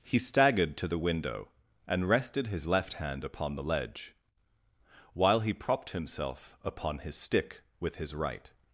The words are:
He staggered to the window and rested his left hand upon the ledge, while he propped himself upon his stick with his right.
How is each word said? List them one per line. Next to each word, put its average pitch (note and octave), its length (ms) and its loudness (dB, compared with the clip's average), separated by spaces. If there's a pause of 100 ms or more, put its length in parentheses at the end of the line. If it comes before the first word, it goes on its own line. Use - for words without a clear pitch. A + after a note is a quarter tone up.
He - 160 2
staggered A2+ 580 4
to F#2 100 -4
the E2+ 100 0
window D#2 520 -2 (380)
and F2+ 200 0
rested B2+ 400 2
his F2 180 -4
left F2+ 280 2
hand C#2 300 -6
upon D2 320 -6
the C#2+ 100 -6
ledge, C#2+ 500 -4 (1000)
while G2 260 4
he A2 140 0
propped - 360 -4
himself D2 760 -6
upon D2 360 -4
his D#2 160 -6
stick - 460 0 (180)
with - 160 -4
his D2 180 -6
right. D2 380 -6 (220)